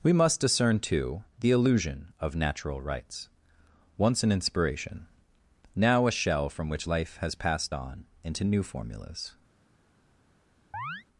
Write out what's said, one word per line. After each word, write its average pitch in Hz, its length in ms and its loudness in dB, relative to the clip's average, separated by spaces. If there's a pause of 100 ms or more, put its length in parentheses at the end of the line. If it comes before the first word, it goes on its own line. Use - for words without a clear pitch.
We 165 100 6
must 165 280 4
discern, 120 380 4
too, 76 440 -2 (180)
the 120 100 4
illusion 95 680 2
of 78 160 -4
"natural 73 460 -2
rights," 67 480 -8 (720)
once 117 240 2
an 110 80 4
inspiration, 90 760 -2 (720)
now 123 320 4
a 117 40 2
shell 73 380 0
from 78 200 -6
which 76 200 -4
life 82 300 -2
has 78 180 -4
passed 80 400 -4
on 65 320 -10 (180)
into 82 200 -4
new 101 180 2
formulas. 55 760 -10 (1800)